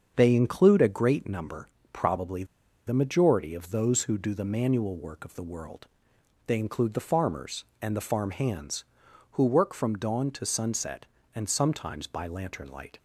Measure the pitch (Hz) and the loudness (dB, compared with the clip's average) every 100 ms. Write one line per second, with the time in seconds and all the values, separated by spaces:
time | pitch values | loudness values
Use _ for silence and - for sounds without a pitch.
0 | _ - 120 120 120 - 190 202 117 98 | _ 4 6 6 2 6 8 8 4 4
1 | 117 143 - 95 78 78 - _ _ - | 2 2 -2 -8 -8 -12 -14 _ _ -2
2 | 90 90 90 92 95 _ _ _ - 127 | 0 0 -4 -8 -10 _ _ _ -2 0
3 | 139 175 175 107 78 85 87 110 117 123 | 0 4 6 4 0 -10 -6 -2 2 0
4 | - 104 107 101 98 110 127 127 104 87 | 0 -2 -2 -4 -4 -2 0 0 -2 -6
5 | 82 78 82 - 87 85 76 - - _ | -10 -12 -14 -12 -10 -10 -12 -16 -20 _
6 | _ _ _ _ - 117 110 - 117 117 | _ _ _ _ -4 -2 -2 0 0 -2
7 | - 165 151 73 67 - - _ 110 107 | 0 0 0 -4 -10 -14 -16 _ -4 -4
8 | - 110 101 - 135 90 73 - - _ | -2 -2 -2 -2 -4 -4 -8 -10 -12 _
9 | _ - _ - 127 139 196 - 120 104 | _ -20 _ 0 2 4 2 -2 -2 -2
10 | 110 117 139 - 104 - 113 110 76 67 | -2 -2 -4 -4 -6 -4 -2 -4 -6 -10
11 | - _ _ 117 104 - 143 151 82 76 | -16 _ _ -10 -4 0 0 0 -8 -10
12 | - 78 85 90 92 - 69 67 - - | -8 -8 -8 -8 -10 -10 -14 -14 -16 -18